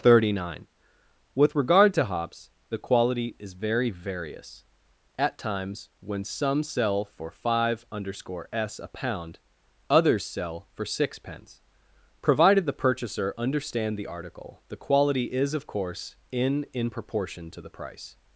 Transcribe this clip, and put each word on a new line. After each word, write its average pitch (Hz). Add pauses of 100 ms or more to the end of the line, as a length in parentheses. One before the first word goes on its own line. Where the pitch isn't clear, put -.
Thirty 110
nine, 87 (680)
With 143
regard 175
to 147
hops, 87 (220)
the 110
quality 120
is 98
very 110
various. 87 (520)
At 143
times 98 (100)
when 98
some 143
sell 104
for -
five 117
underscore 95
s. 110
a -
pound, 92 (540)
others 147
sell 85
for 107
sixpence. - (600)
Provided 175
the 147
purchaser 113
understand 117
the 101
article, -
the -
quality 139
is, 135
of 147
course, 92 (160)
in 135
in 120
proportion 95
to 82
the 82
price. - (180)